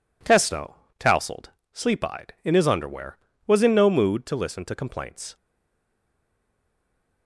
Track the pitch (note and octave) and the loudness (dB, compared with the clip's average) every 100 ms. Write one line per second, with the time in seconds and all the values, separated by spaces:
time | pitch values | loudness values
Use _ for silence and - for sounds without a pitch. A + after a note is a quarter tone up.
0 | _ _ - A3 - D2+ C#2+ _ _ _ | _ _ 2 2 4 -6 -10 _ _ _
1 | B2+ E2+ - - - _ _ - A#3+ G#3+ | 2 2 0 -14 -18 _ _ -6 -2 -2
2 | - - - _ E3 F3 D3+ F#2+ C#2+ C#2 | -4 -10 -18 _ 0 2 2 0 -4 -12
3 | C2+ - _ _ - G#3 A#3 G#3+ G3+ E3+ | -14 -18 _ _ 0 2 4 4 4 4
4 | G2+ G#2+ - C#3 E2 - F2 F#2 B2+ - | 2 0 -4 -6 -6 -8 -12 -8 -8 -10
5 | B1+ - - - _ _ _ _ _ _ | -12 -14 -18 -18 _ _ _ _ _ _
6 | _ _ _ _ _ _ _ _ _ _ | _ _ _ _ _ _ _ _ _ _
7 | _ _ | _ _